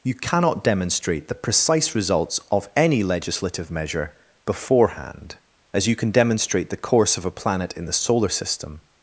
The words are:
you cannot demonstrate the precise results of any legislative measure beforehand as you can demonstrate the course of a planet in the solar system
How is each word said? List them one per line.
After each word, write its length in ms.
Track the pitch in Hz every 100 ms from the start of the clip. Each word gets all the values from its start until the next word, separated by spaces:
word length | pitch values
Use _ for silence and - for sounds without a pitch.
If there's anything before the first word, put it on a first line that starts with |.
you 120 | 127
cannot 480 | 123 - 175 170 101
demonstrate 640 | 117 98 90 - - 80 -
the 80 |
precise 580 | - - - - 160 151
results 460 | 110 95 87 82 - -
of 180 | 101 -
any 280 | - 165 131
legislative 680 | 95 90 - - 92 - 80
measure 440 | 80 78 82 76 - _ _
beforehand 920 | - 101 - 127 107 - 65 - - - _ _ _
as 140 | 98 98
you 80 |
can 160 | 113 113
demonstrate 580 | 123 117 110 - 95 -
the 80 | 95
course 400 | - 120 104 -
of 80 |
a 60 | 90
planet 420 | - 110 95 87 -
in 80 |
the 80 | 82
solar 360 | - - 117 101
system 520 | - - - 78 76 _ _